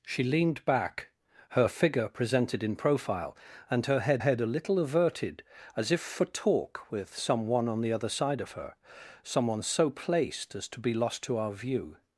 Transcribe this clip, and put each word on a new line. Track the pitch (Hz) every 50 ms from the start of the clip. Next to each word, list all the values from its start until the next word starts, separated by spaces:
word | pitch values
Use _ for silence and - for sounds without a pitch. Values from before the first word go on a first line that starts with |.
| _
She | - - - 127
leaned | 127 143 165 170 165 151 - _
back, | - 135 123 95 85 - - - _ _ _ _ _ _ - - _
her | - 131 120
figure | - - - 175 165 135 131 110
presented | 104 _ - 123 110 131 127 123 120 - 101 107
in | 107 104
profile | - - 147 147 135 - - 101 90 82 71 - - - - - - - _
and | 131 120 117
her | - 139 131
head | - 147 143
head | 123 - 143 131 117
a | 117
little | 113 120 160 - - 196 185
averted | 160 131 143 170 175 160 - - - 92 82 - - _ - - - - -
as | 113 113 110
if | 170 165
for | - - - - 180
talk | - - - - 214 170 147 - - _ - - -
with | 117 104 95 - -
some | - - - 131 117 110
one | 110 123 123 117 117
on | 110 110
the | 117 113
other | 113 110 - 107
side | - - 147 139 143 123
of | - -
her, | - - 73 - - _ _ - - - - - - -
someone | _ - - - 120 117 110 107
so | 104 - - - 165 143
placed | 131 - - - 175 170 135 76 - - - _ -
as | 101 - -
to | - 123
be | 110 120 113
lost | 113 117 113 - - -
to | - 123
our | 110 110 107
view. | 101 98 113 127 131 113 78 78 78 - _ _ _